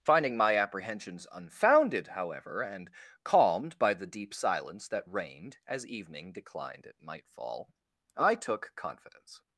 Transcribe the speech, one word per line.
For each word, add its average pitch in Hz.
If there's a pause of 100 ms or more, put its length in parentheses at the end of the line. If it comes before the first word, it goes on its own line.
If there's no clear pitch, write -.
Finding 151
my 107
apprehensions 98
unfounded, 190
however, 87
and 98 (340)
calmed 127
by 104
the 92
deep 101
silence 85
that -
reigned 87 (100)
as 127
evening 87
declined 67
at -
nightfall, 71 (420)
I 190
took 117
confidence. - (160)